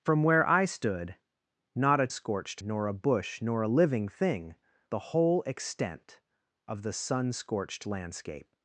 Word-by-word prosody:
From 155 -1 +4
where 160 0 +6
I 180 +3 +6
stood, 95 - -4 0.6
not 140 +3 +5
a 130 - +3
scorched 100 -5 -5
nor 105 0 -2
a 100 - -2
bush 125 +7 -1
nor 115 0 -1
a - - 0
living 125 - +4
thing 100 - -2 0.4
the - - -2
whole 165 +2 +2
extent 135 - -6 0.5
of 105 -2 -8
the 110 -2 -4
sun 130 -1 -1
scorched 105 -4 -5
landscape. 95 -4 -9
115 Hz, 155 wpm, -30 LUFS, 100-155 Hz, 0.6 s, where